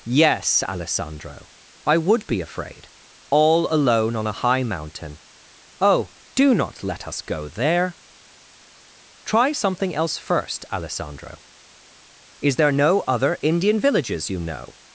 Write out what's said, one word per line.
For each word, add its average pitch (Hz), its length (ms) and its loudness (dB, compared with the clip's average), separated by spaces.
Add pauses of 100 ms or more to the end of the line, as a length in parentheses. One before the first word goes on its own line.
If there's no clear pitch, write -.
"Yes, 131 640 2
Alessandro, 78 840 -8 (340)
I 156 120 4
would 185 300 2
be 98 140 -2
afraid, - 480 -10 (400)
all 156 420 4
alone 117 440 2
on 110 100 -2
a 107 60 -2
high 127 340 0
mountain. 78 560 -8 (600)
Oh, 180 300 2 (260)
do 269 180 6
not 143 300 -2
let 90 240 -6
us - 140 -10
go 78 260 -6
there! 170 500 -2 (1300)
Try 254 260 2
something 190 420 -2
else 160 240 -2
first, - 540 -2
Alessandro. 80 680 -8 (1000)
Is 139 180 0
there 151 160 4
no 151 360 4
other 127 340 2
Indian 175 380 2
villages 160 500 0
you 92 100 -2
know?" 78 380 -8 (160)